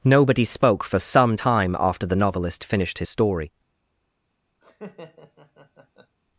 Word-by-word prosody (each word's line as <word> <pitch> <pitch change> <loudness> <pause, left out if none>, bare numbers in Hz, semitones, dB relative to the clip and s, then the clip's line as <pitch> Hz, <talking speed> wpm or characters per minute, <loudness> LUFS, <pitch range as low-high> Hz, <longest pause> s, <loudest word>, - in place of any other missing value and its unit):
Nobody 135 -2 +4
spoke 110 - +1
for - - -2
some 120 -5 +3
time 105 -6 0
after 95 +2 -2
the 95 0 -3
Novelist 90 -3 -2
finished 95 -5 -4
his - - -2
story. 95 -9 -2
100 Hz, 105 wpm, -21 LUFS, 90-125 Hz, -, Nobody